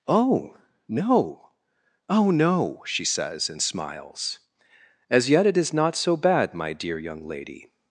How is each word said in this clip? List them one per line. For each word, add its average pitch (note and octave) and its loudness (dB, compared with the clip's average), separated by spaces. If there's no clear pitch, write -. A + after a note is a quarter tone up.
"Oh, G3 2
no; C#3+ 0
oh, G3+ 4
no, D#3+ 2
she - -6
says D#2 -4
and D#2 -8
smiles; D2 -8
"as B2 2
yet E3 6
it F#3 4
is E3+ 0
not D#3 2
so F3 0
bad, D#3+ 2
my D#2+ -4
dear E2 -6
young D#2 -10
lady. C#2+ -12